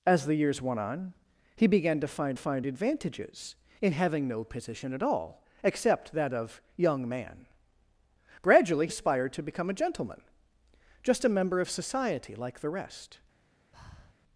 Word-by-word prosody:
As 180 -6 +6
the 155 +1 +2
years 145 -2 +1
went 125 -3 -2
on, 180 - -5 0.4
he 225 - +6
began 170 -8 +4
to 150 - -2
find 140 -4 -3
find 135 +1 -3
advantages 225 - -4 0.3
in 200 -5 +3
having 160 -4 +1
no 110 -2 -4
position 120 +2 -9
at 130 - -6
all 80 -1 -2 0.2
except - - +2
that 150 -3 0
of 115 -3 -5 0.2
young 150 -8 +2
man. 125 -2 -8 1.0
Gradually 160 -1 +7
aspired 135 - 0
to 165 - -6
become 170 +4 -4
a 200 - -4
gentleman; 335 +1 -3 0.8
just 255 0 +2
a 255 - +6
member 185 -2 +2
of 180 - -1
society 195 - -3
like 125 +1 -9
the 150 - -3
rest. - - -10
150 Hz, 150 wpm, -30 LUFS, 130-185 Hz, 1.0 s, Gradually